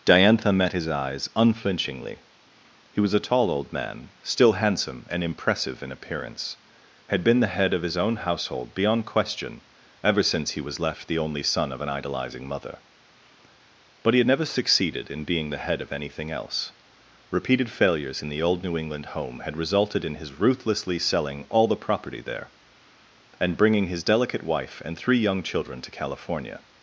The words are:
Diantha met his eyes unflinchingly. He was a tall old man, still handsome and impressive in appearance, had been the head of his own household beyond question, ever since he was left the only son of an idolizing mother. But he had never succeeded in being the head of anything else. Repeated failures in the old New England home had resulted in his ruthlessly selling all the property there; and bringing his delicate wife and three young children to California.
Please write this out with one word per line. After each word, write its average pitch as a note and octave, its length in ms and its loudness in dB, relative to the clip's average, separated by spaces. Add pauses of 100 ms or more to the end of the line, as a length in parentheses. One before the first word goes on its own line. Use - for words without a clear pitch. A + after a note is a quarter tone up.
Diantha G2+ 480 8
met F#2 220 4
his E2+ 140 -2
eyes C#2 480 -4
unflinchingly. F2 800 0 (760)
He - 80 -2
was G2+ 140 2
a G#2 60 4
tall A#2 320 2
old C#2+ 200 -2
man, A#1 380 -6 (140)
still A#2 300 6
handsome F#2+ 560 0
and F2 120 -2
impressive E2+ 600 -2
in C2+ 100 -8
appearance, B1+ 640 -10 (520)
had F#2+ 140 0
been A#2 180 4
the G2 140 2
head F#2+ 200 2
of F2 80 0
his E2+ 160 -2
own G#2+ 180 0
household C#2+ 580 -4
beyond G#2+ 300 2
question, B1+ 560 -2 (420)
ever G2+ 200 4
since D#2+ 300 0
he D2+ 100 -4
was C#2+ 180 -8
left D#2 260 -2
the D#2+ 120 0
only D#2 240 -2
son D2+ 280 0
of C2 120 -8
an C#2+ 80 -4
idolizing C2+ 580 -6
mother. C#2 300 -8 (1200)
But A2+ 120 4
he B2+ 60 6
had A#2 80 4
never C#3 180 2
succeeded D2+ 680 -2
in D2+ 140 -8
being D#2+ 240 -2
the C#2+ 80 -6
head D#2+ 240 -2
of C#2+ 100 -10
anything D2 400 -8
else. - 400 -8 (580)
Repeated B2 400 2
failures D#2 540 2
in D2+ 60 -6
the D2 120 -4
old F2+ 220 2
New F2 140 -2
England D2+ 300 -6
home B1+ 340 -8
had D#2 160 -8
resulted G2 480 2
in D2+ 100 -4
his D2 240 -12
ruthlessly G#2 600 0
selling C#2+ 500 -2
all A2+ 180 4
the G#2 80 2
property C#2+ 460 -4
there; A#1 320 -8 (880)
and F2+ 160 0
bringing G#2 320 4
his F2 160 -6
delicate A#2 380 2
wife D2+ 420 -4
and E2 120 -6
three B2+ 220 2
young G2 240 0
children C#2 380 -4
to - 100 -14
California. C#2 720 -8 (220)